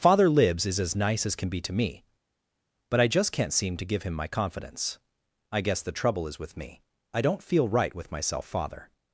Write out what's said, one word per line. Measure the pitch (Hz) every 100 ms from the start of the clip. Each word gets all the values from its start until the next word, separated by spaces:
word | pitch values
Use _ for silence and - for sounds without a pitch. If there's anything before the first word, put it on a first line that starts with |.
Father | 175 196 185
Libs | 147 101 85
is | 101 95
as | 90 101
nice | 104 110 107
as | -
can | 92
be | 90
to | -
me, | 95 107 - _ _ _ _ _ _ _ _ _
but | 123
I | 120
just | 170 208
can't | - 92
seem | - 95 87
to |
give | 92 101
him | 95
my | 80 78
confidence. | - 95 - 60 62 - - _ _ _ _ _
I | 107
guess | 98 92
the | -
trouble | 78 120 98 78
is | 73
with | 78
me. | - 67 - _ _ _
I | 113
don't | 131 196
feel | - 170 117
right | 117 87
with | 87 80
myself, | 76 - 67
Father. | - 92 76 - - _ _